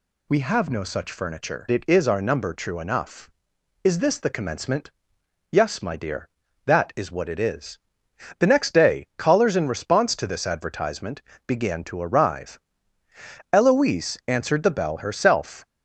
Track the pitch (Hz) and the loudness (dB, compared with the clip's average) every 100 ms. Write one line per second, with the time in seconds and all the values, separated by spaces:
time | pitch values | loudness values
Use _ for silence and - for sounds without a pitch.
0 | _ _ _ 147 131 233 165 113 95 - | _ _ _ -2 0 -2 0 -4 -4 -6
1 | - - 90 78 - 71 - 120 - 185 | -8 -8 -8 -8 -10 -10 -2 0 4 2
2 | 127 98 101 143 95 82 - 85 85 113 | 4 0 0 0 -2 -6 -8 -6 -4 -4
3 | - - - _ _ _ _ _ 190 175 | -6 -16 -20 _ _ _ _ _ 0 2
4 | 277 - - - 92 80 - 143 - _ | -2 -2 -6 -4 -6 -6 -4 -6 -6 _
5 | _ _ _ _ _ 170 220 - 92 82 | _ _ _ _ _ 2 2 -2 -8 -8
6 | 78 69 - _ _ _ - 160 - - | -6 -8 -10 _ _ _ 2 2 2 -6
7 | 90 87 85 85 110 76 - - _ _ | -8 -6 -6 -2 -2 -4 -14 -20 _ _
8 | _ _ - - 175 285 - 165 143 69 | _ _ -20 0 4 4 4 4 4 2
9 | - - 160 185 233 185 147 117 - 180 | -8 -2 4 6 4 2 -2 -4 2 2
10 | 233 - 104 87 95 82 82 - 76 73 | 2 -4 -6 -4 -4 -4 -6 -4 -6 -6
11 | 98 143 _ - - 120 110 82 85 92 | -10 -10 _ -20 -6 -2 -2 -4 -6 -8
12 | 85 127 131 69 69 - _ _ _ _ | 0 2 2 -2 -14 -20 _ _ _ _
13 | _ - - - - 190 262 262 269 90 | _ -20 -20 -20 2 4 6 4 2 0
14 | - - - 123 - 151 185 135 80 80 | -4 -8 -2 -2 0 0 0 0 -4 -4
15 | 101 - 196 104 - - _ _ | -6 2 2 2 -2 -18 _ _